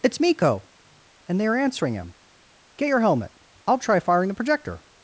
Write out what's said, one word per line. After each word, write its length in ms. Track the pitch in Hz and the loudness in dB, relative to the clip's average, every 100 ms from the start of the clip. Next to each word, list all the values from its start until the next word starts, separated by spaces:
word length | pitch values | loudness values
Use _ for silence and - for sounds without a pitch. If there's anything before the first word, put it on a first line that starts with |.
"It's 180 | 254 - | 0 0
Miko! 440 | 339 311 151 98 - _ _ _ _ _ - | 0 2 0 0 -6 _ _ _ _ _ -6
And 120 | 185 | -2
they 60 | 214 | 0
are 100 | 233 | 0
answering 380 | 269 - 143 | -2 -2 -4
him! 200 | 107 85 - _ _ _ _ _ - | -4 -10 -18 _ _ _ _ _ -6
Get 120 | 285 | 0
your 140 | 262 | 2
helmet: 300 | 220 135 98 _ _ _ - | 2 2 -2 _ _ _ -2
I'll 100 | 254 | 0
try 220 | - 190 | 2 0
firing 280 | - 175 190 | 4 2 0
the 60 | |
projector." 480 | 196 240 294 - 85 _ _ | -4 -2 -2 -4 -12 _ _